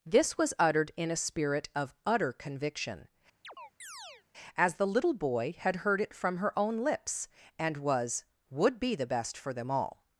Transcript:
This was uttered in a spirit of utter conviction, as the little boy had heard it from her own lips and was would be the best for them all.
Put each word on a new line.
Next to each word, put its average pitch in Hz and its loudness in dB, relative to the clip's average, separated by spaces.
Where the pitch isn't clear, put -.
This 226 4
was 320 2
uttered 156 4
in 165 -2
a 165 0
spirit 151 -2
of 143 -2
utter 202 2
conviction, 139 -6
as 175 4
the 196 0
little 269 2
boy 139 -2
had 185 -2
heard 202 0
it 220 -4
from 180 -2
her 196 -2
own 220 0
lips - -2
and 160 0
was 131 0
would 196 2
be 247 0
the 135 -2
best 120 -2
for 135 -6
them 120 -6
all. - -2